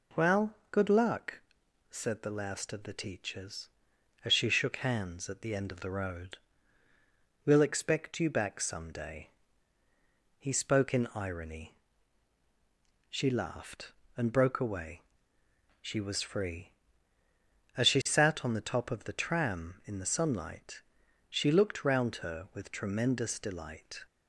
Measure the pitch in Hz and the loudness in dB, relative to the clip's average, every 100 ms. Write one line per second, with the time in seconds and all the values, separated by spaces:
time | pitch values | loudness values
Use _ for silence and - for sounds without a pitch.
0 | _ - 165 196 214 - _ - 202 208 | _ 2 4 4 2 -6 _ 2 6 6
1 | 233 110 - - _ _ _ _ _ - | 4 0 -6 -14 _ _ _ _ _ -6
2 | 120 104 107 104 101 98 - 101 104 - | -4 -4 -4 -4 -4 -6 -8 -8 -10 -8
3 | 98 87 - - 95 - - _ _ _ | -10 -8 -10 -10 -10 -12 -14 _ _ _
4 | _ _ 113 - 117 - 131 - 135 117 | _ _ 0 2 4 2 0 0 0 0
5 | 92 85 - 98 113 101 98 90 95 95 | -2 -6 -10 -8 -4 -2 -4 -4 -4 -4
6 | 95 87 95 - _ _ _ _ _ _ | -4 -6 -12 -16 _ _ _ _ _ _
7 | _ _ _ _ - 147 147 - - 156 | _ _ _ _ 6 6 6 2 0 -2
8 | - - 165 127 101 - - 85 80 76 | -2 -2 0 2 -2 -4 -6 -6 -8 -8
9 | 78 78 - _ _ _ _ _ _ _ | -10 -12 -16 _ _ _ _ _ _ _
10 | _ _ _ _ 139 127 - 139 131 127 | _ _ _ _ -4 -2 4 4 6 2
11 | 120 110 95 85 80 80 78 _ _ _ | 0 -4 -4 -4 -8 -10 -12 _ _ _
12 | _ _ _ _ _ _ _ _ _ _ | _ _ _ _ _ _ _ _ _ _
13 | _ - 139 123 82 - - - - _ | _ 0 2 2 -2 -8 -14 -14 -16 _
14 | _ - 117 131 131 - 120 95 82 82 | _ -2 2 4 4 2 -2 -4 -8 -14
15 | _ _ _ _ _ _ _ _ - 113 | _ _ _ _ _ _ _ _ -6 -4
16 | 101 95 - 107 92 85 - _ _ _ | -2 -4 -4 -4 -4 -4 -14 _ _ _
17 | _ _ _ _ _ _ _ - 117 139 | _ _ _ _ _ _ _ 2 4 4
18 | - - 151 - 127 110 - 123 - 113 | 2 6 4 4 -2 -2 0 -2 -2 -6
19 | - - - 170 139 90 82 90 - 101 | -6 -6 -2 0 0 -2 -8 -12 -8 -6
20 | 92 - 165 104 80 87 - - _ _ | -2 0 0 0 -4 -12 -16 -20 _ _
21 | _ _ _ - 143 165 208 - 143 131 | _ _ _ 0 4 6 4 2 4 4
22 | 120 - 85 82 98 101 - - 104 104 | 2 -2 -6 -6 -8 -10 -10 -6 -2 0
23 | 123 123 113 - 107 87 78 - _ - | 2 2 -2 -4 -6 -6 -8 -12 _ -16
24 | - _ | -16 _